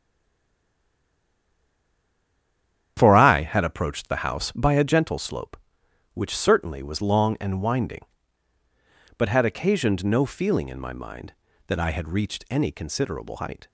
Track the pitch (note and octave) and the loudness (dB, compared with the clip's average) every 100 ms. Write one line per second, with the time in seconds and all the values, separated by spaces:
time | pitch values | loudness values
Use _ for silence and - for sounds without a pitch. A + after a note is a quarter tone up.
0 | _ _ _ _ _ _ _ _ _ _ | _ _ _ _ _ _ _ _ _ _
1 | _ _ _ _ _ _ _ _ _ _ | _ _ _ _ _ _ _ _ _ _
2 | _ _ _ _ _ _ _ _ _ - | _ _ _ _ _ _ _ _ _ 4
3 | A2+ G2+ C3+ D#2 D#2 G#2 D#2+ - D#2 - | 8 10 8 6 0 -2 -2 -4 -6 -6
4 | - C#2 C2+ C2 - - D3 C#3+ C#3+ E3 | -8 -6 -4 -6 -8 -2 2 2 4 2
5 | D#3+ C#2+ - A#1 - - _ _ _ _ | 2 -6 -6 -10 -10 -18 _ _ _ _
6 | _ - G2 - - G#3+ E2+ C#2 C#2 D#2 | _ -8 -6 -2 2 2 2 -10 -8 -4
7 | G2+ G#2 G#2+ A2 G2 F#2+ G#2 B2+ G#2 - | 2 2 2 0 -4 -2 -2 -2 -4 -8
8 | - _ _ _ _ _ _ _ _ _ | -18 _ _ _ _ _ _ _ _ _
9 | _ - A2+ B2+ A#2 - F3+ G3+ A2+ F#2+ | _ -4 0 2 2 0 -2 0 0 0
10 | G2+ A#2 C#3 - F#3+ D#3+ C#2 B1+ C2 B1+ | 0 0 0 -2 -2 -2 -2 -10 -10 -10
11 | A1+ A#1 - _ _ _ _ F2 E2 D#2+ | -14 -14 -16 _ _ _ _ -2 0 -2
12 | D#2+ G2 G#2 - - C3 A2 - D2+ - | -4 -4 -4 -8 -6 -2 -2 -4 -10 -4
13 | C#3 C#2 A1+ A1 - - - | -4 -6 -10 -10 -10 -10 -16